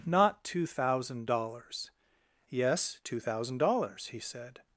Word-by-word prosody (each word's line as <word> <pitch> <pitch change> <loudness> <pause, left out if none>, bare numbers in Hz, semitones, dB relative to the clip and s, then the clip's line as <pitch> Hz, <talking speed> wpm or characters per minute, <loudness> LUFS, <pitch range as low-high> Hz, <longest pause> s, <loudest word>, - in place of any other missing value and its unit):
"Not 200 +4 +6
two 175 -2 -1
thousand 130 -4 -1
dollars." 115 0 -2 0.6
"Yes, 130 +6 +2
two 120 - -4
thousand 120 +3 -3
dollars," - - +2
he - - -10
said. 120 +1 -9
125 Hz, 125 wpm, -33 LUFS, 120-160 Hz, 0.6 s, Not